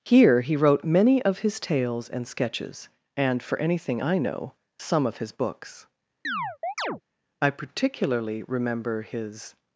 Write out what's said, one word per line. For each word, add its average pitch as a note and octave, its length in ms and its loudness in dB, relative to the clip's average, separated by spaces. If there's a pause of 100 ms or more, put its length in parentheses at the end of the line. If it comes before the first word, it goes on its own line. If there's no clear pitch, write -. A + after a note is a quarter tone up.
Here F#3 380 8
he C#3+ 160 -2
wrote C#3+ 260 6
many G#3 400 4
of F#3+ 160 0
his G#3 200 -2
tales B2 500 -2
and B2 180 -6
sketches, - 640 -6 (260)
and C3 280 0
for - 160 -4
anything D#3+ 420 -2
I E3+ 180 0
know B2+ 360 -4 (260)
some D3+ 260 -2
of A2+ 120 -4
his G#2+ 160 -8
books. - 540 -8 (1500)
I C#3+ 80 2
particularly B2+ 920 -4
remember A#2 600 -4
his A2 520 -10 (200)